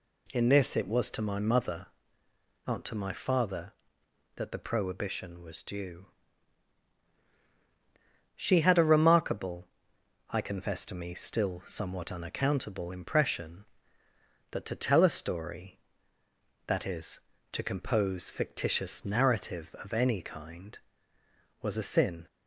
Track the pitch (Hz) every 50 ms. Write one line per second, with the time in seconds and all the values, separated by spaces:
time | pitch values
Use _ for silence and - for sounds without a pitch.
0 | _ _ _ _ _ - - 123 120 120 139 143 127 - - 123 98 90 110 123
1 | 117 - - - 110 104 101 101 104 110 117 127 - - 85 87 90 - _ _
2 | _ _ _ _ _ _ _ _ _ _ _ _ _ - 117 104 - - 117 104
3 | 98 98 90 - - - 131 131 117 98 98 85 85 101 _ _ _ _ _ _
4 | _ _ _ _ _ _ _ - 113 - - 92 - - - 113 98 92 90 98
5 | 104 95 - - - 87 87 87 87 82 80 - - - 101 101 98 92 85 85
6 | 95 - _ _ _ _ _ _ _ _ _ _ _ _ _ _ _ _ _ _
7 | _ _ _ _ _ _ _ _ _ _ _ _ _ _ _ _ _ _ _ _
8 | _ _ _ _ _ _ _ - - - 185 175 147 185 180 175 165 156 156 151
9 | 156 165 170 165 160 - 117 101 - 92 87 87 92 _ _ _ _ _ _ _
10 | _ _ _ _ _ - - 113 - - 107 98 - 107 95 - - - 101 87
11 | 87 87 87 - - - - 117 104 95 90 87 - - - - 104 90 92 92
12 | 85 - 95 87 82 82 - - 135 139 147 135 - - 92 92 87 87 92 92
13 | 90 - - 151 143 - - - 85 80 85 95 104 - _ _ _ _ _ _
14 | _ _ _ _ _ _ _ _ _ _ - - - - - - - - 139 156
15 | 185 170 - - - - 92 82 82 85 85 87 90 95 _ _ _ _ _ _
16 | _ _ _ _ _ _ _ _ _ _ _ _ _ - 101 92 - 101 90 82
17 | 82 - - - _ _ _ _ _ _ - - - - 101 90 - - 120 110
18 | 101 98 92 90 - - - - 117 - _ - - 107 - - 98 - - -
19 | - 98 101 113 135 131 117 104 - - - 85 78 - - - - 101 - 113
20 | 127 127 113 92 - - - 78 76 80 85 87 95 107 - - _ _ _ _
21 | _ _ _ _ _ _ _ _ _ _ _ _ - 110 95 110 104 - - 170
22 | 135 98 85 82 82 _ _ _ _